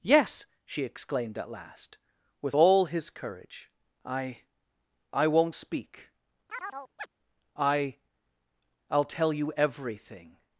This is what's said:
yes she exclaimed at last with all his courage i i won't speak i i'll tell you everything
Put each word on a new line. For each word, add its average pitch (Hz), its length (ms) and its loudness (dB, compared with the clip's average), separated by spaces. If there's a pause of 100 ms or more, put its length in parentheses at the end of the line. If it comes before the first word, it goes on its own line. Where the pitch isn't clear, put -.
yes 254 440 4 (200)
she - 180 -4
exclaimed 117 540 -4
at 101 120 -8
last - 480 -12 (440)
with 139 140 -2
all 185 320 8
his 156 260 -4
courage - 600 -14 (340)
i 131 380 -6 (680)
i 147 140 2
won't 160 300 4
speak - 580 -8 (1500)
i 143 420 0 (920)
i'll 147 140 2
tell 160 280 0
you 147 260 -2
everything 117 800 -4 (220)